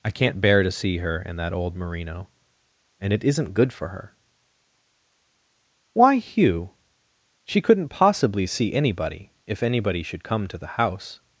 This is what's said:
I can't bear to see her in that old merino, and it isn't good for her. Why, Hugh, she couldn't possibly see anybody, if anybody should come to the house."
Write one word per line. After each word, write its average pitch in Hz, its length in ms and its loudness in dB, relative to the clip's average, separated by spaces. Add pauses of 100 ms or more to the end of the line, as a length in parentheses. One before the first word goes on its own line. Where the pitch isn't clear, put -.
I 107 80 -2
can't 98 300 0
bear 101 220 6
to 92 80 0
see 92 260 -2
her 82 240 -4
in 85 140 -10
that 85 180 -4
old 87 220 -4
merino, 85 540 -8 (720)
and 98 140 0
it 107 100 0
isn't 139 300 0
good 117 180 2
for - 180 -10
her. - 260 -14 (1800)
Why, 262 220 6
Hugh, 98 560 2 (720)
she - 180 0
couldn't 196 280 4
possibly 104 580 2
see 104 260 -2
anybody, 87 600 -2 (120)
if 107 160 -6
anybody 107 400 -2
should 82 220 -10
come 107 240 -4
to 87 100 -12
the - 200 -10
house." 98 440 -4 (180)